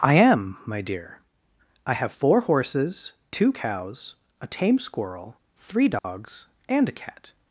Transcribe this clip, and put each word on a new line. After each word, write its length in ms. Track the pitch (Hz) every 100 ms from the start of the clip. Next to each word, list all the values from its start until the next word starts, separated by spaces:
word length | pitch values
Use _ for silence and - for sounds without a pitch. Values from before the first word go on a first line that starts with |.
"I 120 | 135
am, 420 | 151 254 147 98 95 -
my 140 | 107
dear. 400 | 98 95 85 - _ _ _ _ _ _ -
I 60 |
have 200 | 117 117
four 320 | - 139 226
horses, 720 | 233 143 123 139 151 190 - _ _
two 200 | - 233
cows, 640 | 262 113 95 92 117 - - _ _
a 60 |
tame 320 | - - 190 262
squirrel, 600 | - - 98 92 95 - _ _
three 300 | - 208 269
dogs, 600 | 117 92 92 113 - - _ -
and 180 | 285 254
a 40 |
cat." 420 | - - - - _ _